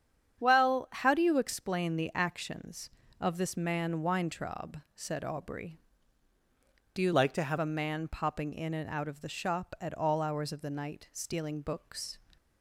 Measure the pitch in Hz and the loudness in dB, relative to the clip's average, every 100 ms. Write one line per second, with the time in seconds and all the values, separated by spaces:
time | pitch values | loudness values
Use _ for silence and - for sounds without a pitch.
0 | _ _ _ _ 240 262 262 262 - - | _ _ _ _ 6 8 8 2 -2 2
1 | 262 294 339 285 - - - 175 170 160 | 4 6 6 4 2 -4 -2 0 2 0
2 | 160 - 175 - - - - - - - | 0 0 -2 -2 -8 -8 -10 -14 -16 -18
3 | - - 180 170 180 - 170 170 165 165 | -20 -2 -2 0 -2 0 0 0 0 0
4 | 160 185 170 - - - - 156 - - | 2 2 0 -4 -6 -6 -10 -12 -16 -14
5 | - 143 - 156 - - 175 160 _ _ | -8 -6 -4 -6 -8 -10 -10 -14 _ _
6 | _ _ _ _ _ _ _ _ _ - | _ _ _ _ _ _ _ _ _ 0
7 | 185 156 135 - 143 156 156 156 151 156 | 4 6 6 2 -2 0 0 -2 -2 -2
8 | 160 - 156 - 151 - 160 160 156 151 | -4 -2 -2 -2 -6 -4 -4 -4 -4 -4
9 | 151 143 156 - 190 175 180 - 165 - | -4 -6 -10 -4 -2 -2 -4 -8 -8 0
10 | 156 156 156 151 151 147 147 143 147 - | 2 2 0 -2 -4 -6 -6 -6 -6 -10
11 | - - - 170 151 151 147 160 _ - | -12 -10 -6 -4 -4 -4 -4 -6 _ -8
12 | - - _ _ _ _ | -8 -12 _ _ _ _